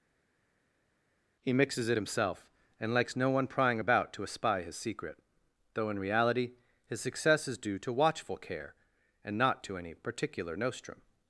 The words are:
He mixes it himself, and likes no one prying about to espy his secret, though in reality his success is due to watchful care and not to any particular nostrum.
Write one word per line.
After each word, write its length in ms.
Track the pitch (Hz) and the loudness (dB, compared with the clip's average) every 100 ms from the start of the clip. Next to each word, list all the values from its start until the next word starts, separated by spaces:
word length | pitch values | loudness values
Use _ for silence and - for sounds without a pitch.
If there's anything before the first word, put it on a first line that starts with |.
| _ _ _ _ _ _ _ _ _ _ _ _ _ _ | _ _ _ _ _ _ _ _ _ _ _ _ _ _
He 120 | 131 | 0
mixes 360 | 127 139 - 113 | 4 4 2 2
it 80 | |
himself, 560 | 113 98 - 98 - - _ _ _ | 2 0 0 0 -2 -14 _ _ _
and 140 | 113 | 0
likes 240 | 120 120 123 | 2 2 0
no 140 | 131 | 2
one 160 | 131 131 | 2 0
prying 320 | - 127 113 | 2 2 2
about 360 | 107 117 - | 4 4 2
to 100 | - | -6
espy 400 | 98 - 117 98 | -10 -2 0 0
his 120 | 85 - | -4 -8
secret, 420 | 117 101 82 71 _ _ _ _ _ | -8 -6 -10 -12 _ _ _ _ _
though 160 | - 110 | -4 -2
in 100 | 101 | -2
reality 540 | 95 110 117 120 123 - _ _ _ | 2 4 4 2 -2 -8 _ _ _
his 160 | 120 | -6
success 460 | 135 - 160 151 - | -6 0 4 4 2
is 100 | 113 | -6
due 220 | 107 98 | -4 -4
to 120 | - | -2
watchful 460 | 120 156 - - 92 | 2 2 2 -8 -10
care 380 | - 82 71 - _ _ _ _ | -6 -10 -10 -18 _ _ _ _
and 140 | 107 107 | -6 0
not 260 | 127 - | 2 0
to 140 | - 92 | -6 -8
any 160 | 85 | -10
particular 640 | 78 - - 151 - 85 85 | -8 -10 -4 -6 -4 -6 -4
nostrum. 460 | 127 - - - _ _ | -4 -4 -14 -18 _ _